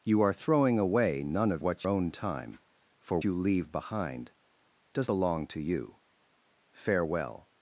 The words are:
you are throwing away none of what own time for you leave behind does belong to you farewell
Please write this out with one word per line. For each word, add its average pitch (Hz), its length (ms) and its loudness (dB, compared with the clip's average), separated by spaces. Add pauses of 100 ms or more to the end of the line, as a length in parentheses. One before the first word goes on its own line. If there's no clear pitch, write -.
you 107 180 4
are 101 120 4
throwing 139 460 2
away 92 440 2
none 95 280 0
of 76 120 -2
what 87 300 -2
own 92 240 0
time 65 480 -8 (400)
for 90 240 -2
you 98 100 0
leave 90 380 0
behind 76 600 -6 (600)
does 131 160 -2
belong 90 420 0
to - 140 -10
you 73 360 -4 (720)
farewell 82 800 -2 (120)